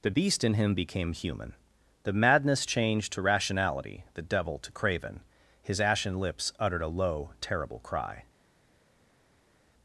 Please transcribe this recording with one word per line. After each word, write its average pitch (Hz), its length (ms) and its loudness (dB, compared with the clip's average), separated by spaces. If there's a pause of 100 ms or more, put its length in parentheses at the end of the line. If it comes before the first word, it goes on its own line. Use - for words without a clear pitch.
The 107 80 2
beast 160 360 2
in 110 100 4
him 104 200 4
became 90 380 -2
human 62 420 -6 (500)
the 104 100 -2
madness 135 500 4
changed 110 480 0
to - 80 -6
rationality 92 840 0 (100)
the 82 80 -8
devil 82 380 -2
to - 120 -14
craven! 82 480 -2 (420)
His 98 160 -4
ashen 104 400 2
lips 92 400 -4
uttered 90 220 0
a 80 80 -2
low, 82 440 -2 (100)
terrible 78 380 -6
cry. 53 440 -8 (1600)